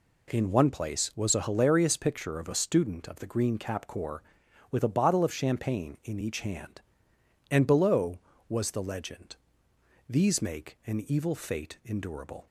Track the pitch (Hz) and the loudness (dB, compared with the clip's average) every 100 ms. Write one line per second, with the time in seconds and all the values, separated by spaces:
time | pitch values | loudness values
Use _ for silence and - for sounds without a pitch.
0 | _ _ - 117 101 110 147 - 80 71 | _ _ -4 -2 2 4 4 2 -6 -4
1 | - - 107 107 101 104 131 160 165 - | -6 -2 0 2 2 4 6 6 4 2
2 | 151 - 92 80 85 - - 165 131 82 | -2 -4 -8 -8 -6 -4 2 2 2 -4
3 | - - 95 117 120 110 - 107 - - | -10 -12 -6 0 0 0 -4 -6 -6 -6
4 | 78 76 _ _ _ _ - 127 113 120 | -6 -8 _ _ _ _ -4 0 2 4
5 | 139 180 170 - 131 123 - 120 78 73 | 4 4 0 0 -2 0 -2 -4 -6 -12
6 | - 104 107 - 104 85 71 - _ _ | -8 -6 -4 -4 -6 -8 -12 -20 _ _
7 | _ _ _ _ _ 143 131 147 190 147 | _ _ _ _ _ 2 6 4 6 4
8 | 87 90 _ _ _ 113 104 107 95 92 | 2 -6 _ _ _ -2 -2 -4 -6 -8
9 | - - - - _ _ _ _ _ _ | -10 -14 -18 -20 _ _ _ _ _ _
10 | - 127 202 170 95 78 - - - 110 | -2 2 4 2 -2 -6 -12 -14 -6 -6
11 | - 147 160 156 - 85 78 - 117 107 | 0 -2 0 -6 -4 -6 -6 -14 -8 -6
12 | 92 73 67 - - | -6 -10 -12 -14 -14